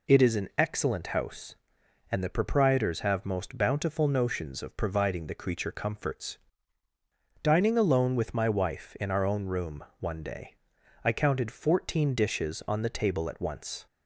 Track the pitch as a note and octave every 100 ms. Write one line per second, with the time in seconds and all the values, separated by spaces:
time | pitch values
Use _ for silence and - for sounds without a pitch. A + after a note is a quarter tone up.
0 | - C3+ B2 A2 G2 - D3+ - C3+ F#2+
1 | - D#2+ A#1+ - - - _ _ _ _
2 | _ G2 F#2 - G2+ C#3+ C3+ C3 G#2 E2
3 | G#2 F#2+ G2 F#2 - A2+ G#2 C#3+ E3 -
4 | D3+ C3+ B2 - D2+ C2 - - G#2+ G2+
5 | G2+ F2+ D#2+ F2 - F2 - - G#2+ G#2+
6 | - - - - _ _ _ _ _ _
7 | _ _ _ _ D3+ E3 G#3 A#3 G3+ C3
8 | B2+ B2+ A2 A#2 A2+ G2+ F2+ D2+ - -
9 | G2 G2 F#2+ G#2 F#2+ F#2 E2+ D2 - _
10 | E2+ D#2+ D#2 - - _ _ _ _ _
11 | A#2 - D3 C3 A2 - D3+ F3+ - D#3+
12 | D3 A#2+ G#2 - D#2 D#2+ - G#2+ A2+ -
13 | G#2 F2 E2 - E2+ D2 - - - _